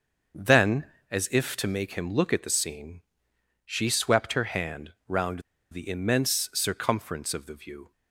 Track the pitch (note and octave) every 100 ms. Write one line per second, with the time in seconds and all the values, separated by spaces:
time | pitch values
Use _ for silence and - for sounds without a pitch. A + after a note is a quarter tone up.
0 | _ _ _ - G2 C3 G2+ B2+ - _
1 | _ F#2+ F#2+ B2+ - - G2+ G2 G2 -
2 | F2 A2+ F3+ G2 - - D#2+ D2 D2+ F2
3 | _ _ _ _ _ _ - - A2+ -
4 | - A2+ - C3 A2+ F#2+ E2 D2 D2+ _
5 | _ F#2 F2+ F2+ - _ _ F2 F2+ F2+
6 | G2 B2+ C3+ - - - - F#2+ - A2
7 | - D#2 C#2+ E2 C#2+ D2 - C#2+ C#2 _
8 | _